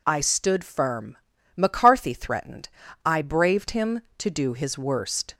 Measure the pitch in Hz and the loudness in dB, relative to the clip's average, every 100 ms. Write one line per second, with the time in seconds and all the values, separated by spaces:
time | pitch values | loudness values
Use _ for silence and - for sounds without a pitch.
0 | - 151 - - 190 190 - - 135 117 | 0 0 -2 -2 0 -2 -4 -2 -2 -2
1 | 107 - _ _ _ - 190 - 240 254 | -8 -18 _ _ _ 0 0 8 8 8
2 | 143 117 - 113 - - - - - - | 0 -8 -4 -6 -6 -16 -18 -20 -20 -4
3 | 160 160 143 160 175 202 - 226 220 233 | 0 0 0 2 4 2 -2 -4 -2 -4
4 | _ - 208 147 135 120 143 143 135 131 | _ -8 -6 -2 -2 -2 -6 -4 -4 -2
5 | 95 - - | -2 -6 -8